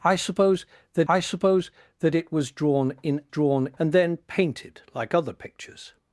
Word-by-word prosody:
"I -, -, +5 dB
suppose 190 Hz, 0 st, +2 dB, 0.3 s
that 165 Hz, -2 st, +1 dB
I 170 Hz, +3 st, +4 dB
suppose 185 Hz, 0 st, +1 dB, 0.3 s
that 165 Hz, 0 st, +2 dB
it 165 Hz, 0 st, -1 dB
was 145 Hz, -5 st, -1 dB
drawn 140 Hz, -2 st, +1 dB
in 145 Hz, -1 st, -2 dB
drawn, 140 Hz, -2 st, +1 dB
and 160 Hz, -2 st, 0 dB
then 170 Hz, -2 st, +4 dB
painted, 165 Hz, -6 st, -4 dB
like -, -, -5 dB
other -, -, +1 dB
pictures." -, -, -17 dB
165 Hz, 165 wpm, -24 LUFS, 145-180 Hz, 0.3 s, I